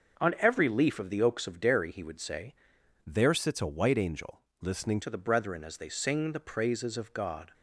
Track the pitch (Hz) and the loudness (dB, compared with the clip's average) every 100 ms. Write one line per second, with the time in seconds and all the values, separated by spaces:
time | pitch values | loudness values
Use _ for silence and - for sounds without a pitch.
0 | _ _ 160 - 170 165 143 110 156 - | _ _ 0 4 2 4 2 4 2 2
1 | 95 101 117 - - 85 113 127 82 95 | -4 2 2 2 -10 0 2 4 0 -8
2 | 80 76 - 78 110 _ _ _ _ _ | -12 -10 -8 -8 -10 _ _ _ _ _
3 | - 78 127 165 160 - 80 73 113 127 | -6 4 4 4 0 -2 -4 2 2 4
4 | 90 76 - - _ _ 87 95 110 104 | 0 -2 -10 -16 _ _ -4 -2 -2 -2
5 | - 107 107 113 101 85 78 - 78 - | -2 -6 2 2 2 -8 -10 -12 -10 -4
6 | - 151 156 147 - - 117 113 120 113 | -2 -2 -2 -6 -6 -2 0 0 -4 -6
7 | - - 95 78 80 _ | -8 -6 -6 -6 -12 _